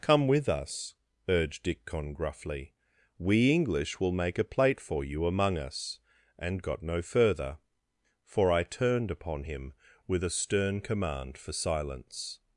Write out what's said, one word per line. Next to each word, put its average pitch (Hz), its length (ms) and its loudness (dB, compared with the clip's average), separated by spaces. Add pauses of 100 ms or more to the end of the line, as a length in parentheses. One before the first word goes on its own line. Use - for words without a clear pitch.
"Come 147 260 4
with 139 220 4
us," - 460 -4 (340)
urged 82 340 2
Diccon 78 500 -4
gruffly. 73 600 -8 (460)
"We 110 320 4
English 113 480 0
will 92 120 2
make 90 280 0
a 110 40 0
plate 135 380 2
for 73 220 -4
you 71 220 -2
among 95 320 2
us" - 420 -8 (400)
and 90 240 -6
got 73 180 -4
no 85 220 -2
further, 76 560 2 (640)
for 95 280 4
I 85 120 4
turned 120 480 0
upon 78 320 -6
him 69 320 -8 (340)
with 92 160 0
a 90 80 -2
stern 98 500 0
command 73 560 -4
for - 160 -12
silence. - 880 -6 (160)